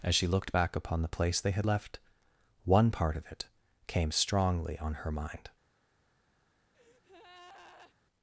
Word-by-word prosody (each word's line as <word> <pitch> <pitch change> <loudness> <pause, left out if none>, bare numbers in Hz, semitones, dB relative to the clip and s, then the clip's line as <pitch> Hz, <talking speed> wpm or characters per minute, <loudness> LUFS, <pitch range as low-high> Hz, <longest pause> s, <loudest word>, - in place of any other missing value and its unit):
As 90 -1 +2
she 90 - +4
looked 95 +2 -1
back 90 -1 +1
upon 85 0 -3
the 80 - -2
place 85 +1 0
they 100 - 0
had 105 +2 -2
left, 105 -1 -2 0.7
one 105 +5 +6
part 85 -8 -1
of - - -10
it - - -10 0.4
came 80 -3 -1
strongly 90 -1 +1
on 80 0 -5
her 80 +1 -7
mind. 75 0 -8
90 Hz, 140 wpm, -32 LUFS, 80-100 Hz, 0.7 s, one